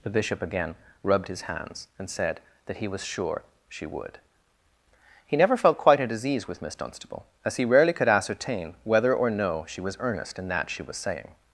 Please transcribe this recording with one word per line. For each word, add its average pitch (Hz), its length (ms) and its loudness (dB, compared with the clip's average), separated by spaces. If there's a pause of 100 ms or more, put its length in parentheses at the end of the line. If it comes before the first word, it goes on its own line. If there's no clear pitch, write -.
The 107 60 -4
bishop 104 320 0
again 87 340 -4 (280)
rubbed 98 240 2
his 92 140 -8
hands, - 460 -10 (100)
and 98 120 -10
said 82 320 -2 (260)
that 98 100 -8
he 110 100 -6
was 98 160 -6
sure - 400 -6 (240)
she - 180 -12
would. 69 320 -10 (1080)
He 147 100 0
never 196 200 6
felt 175 220 4
quite 143 220 8
at 123 100 0
his 113 160 -4
ease 135 220 -2
with 90 140 -10
Miss - 140 -8
Dunstable, - 500 -12 (200)
as 110 120 -2
he 127 80 0
rarely 147 280 6
could 120 140 2
ascertain 101 680 0 (100)
whether 110 300 4
or 120 160 2
no 92 380 -2
she - 120 -10
was 95 200 -6
earnest 107 400 -4
in 92 80 -8
that 90 220 -2
she - 120 -8
was - 160 -10
saying. 69 320 -6 (240)